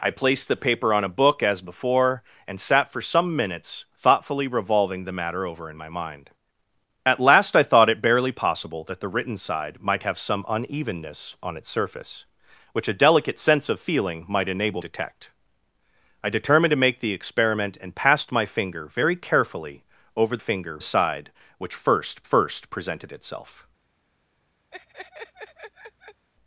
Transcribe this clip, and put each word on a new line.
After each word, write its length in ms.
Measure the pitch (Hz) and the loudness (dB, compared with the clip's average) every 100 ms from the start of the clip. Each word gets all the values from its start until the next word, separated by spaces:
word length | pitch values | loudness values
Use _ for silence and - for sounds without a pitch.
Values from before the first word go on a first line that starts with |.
I 60 | 101 | -4
placed 380 | - 131 135 - | 0 0 0 -2
the 80 | |
paper 400 | 123 123 113 117 | -2 0 0 2
on 80 | 104 | 2
a 120 | 95 | 0
book 280 | 90 139 139 | 4 2 4
as 180 | 104 95 | 0 0
before, 600 | 92 - 127 127 127 127 _ _ - | -8 -8 -2 2 2 0 _ _ -14
and 120 | 98 | -10
sat 320 | - 139 135 | 2 2 2
for 100 | 127 | -8
some 340 | - 165 180 | 0 0 2
minutes 500 | 156 101 85 - - - | -2 -2 -4 -12 -16 -18
thoughtfully 520 | _ 127 131 - 139 135 | _ 4 4 2 -4 -2
revolving 560 | 120 98 104 98 92 | -2 2 2 2 -2
the 80 | 90 | -6
matter 340 | 92 85 90 | -6 -4 -4
over 240 | 92 82 80 | -6 -8 -14
in 80 | 80 | -14
my 120 | 78 | -10
mind. 420 | 85 82 73 69 _ _ _ _ _ _ _ | -8 -8 -12 -20 _ _ _ _ _ _ _
At 140 | 131 127 | 0 4
last 360 | 127 151 - | 6 6 6
I 60 | 175 | 2
thought 280 | 131 123 110 | 6 6 6
it 120 | 113 | 4
barely 300 | 117 120 131 | 2 2 0
possible 520 | - 92 82 80 80 | -2 -2 -2 -8 -10
that 140 | 78 92 | -10 -10
the 80 | 101 | -6
written 300 | 107 - 104 | -6 -6 -8
side 400 | - 78 76 78 | -6 -6 -6 -8
might 220 | 101 98 | -4 -2
have 160 | 101 92 | -2 -6
some 260 | - 101 98 | -4 -4 -2
unevenness 840 | 110 120 147 123 87 78 73 - - | -4 -4 -6 -6 -8 -10 -14 -16 -12
on 120 | 92 | -10
its 140 | 80 - | -10 -6
surface, 560 | 113 101 - - - _ _ _ _ _ | -4 -4 -6 -16 -18 _ _ _ _ _
which 140 | 117 113 | -4 -4
a 60 | |
delicate 440 | 101 143 165 - - | 4 6 6 2 -2
sense 320 | - 151 - | 2 2 2
of 100 | 104 | -4
feeling 460 | - 147 95 82 87 | -2 0 0 -6 -2
might 220 | 101 95 | -2 0
enable 320 | 92 107 92 | -2 -2 -4
detect. 520 | 85 - 80 _ - _ _ _ _ _ _ _ _ _ | -8 -8 -10 _ -20 _ _ _ _ _ _ _ _ _
I 60 | 107 | -4
determined 420 | 110 - 151 165 | -4 4 4 4
to 60 | 143 | 4
make 240 | 131 127 | 2 2
the 120 | 113 | -6
experiment 640 | 95 - - 113 107 101 - | -4 -4 0 2 0 -4 -6
and 160 | 92 - | -14 0
passed 340 | 139 147 - | 2 2 2
my 140 | 123 | -2
finger 420 | 107 - 95 85 76 | 0 -2 -4 -6 -8
very 300 | - 156 175 | -2 -2 -2
carefully 680 | - 151 117 90 78 71 _ _ _ | 0 0 0 -6 -12 -14 _ _ _
over 220 | - 113 92 | -2 0 0
finger 420 | - 98 87 78 | -4 -4 -6 -10
side 480 | - 101 85 73 73 _ _ _ | -2 0 0 -2 -12 _ _ _
which 160 | 92 | -12
first 500 | - - 98 - - | -4 0 0 0 -12
first 500 | _ 127 78 - - | _ 0 2 -8 -10
presented 400 | - 87 82 - | -10 -8 -8 -12
itself. 560 | 71 - - - - _ _ _ _ _ _ _ _ _ _ _ 359 _ - - 719 453 719 427 640 427 _ 466 _ 587 _ _ _ | -14 -12 -12 -14 -20 _ _ _ _ _ _ _ _ _ _ _ -20 _ -20 -20 -18 -20 _ -20 _ -20 _ -20 _ -20 _ _ _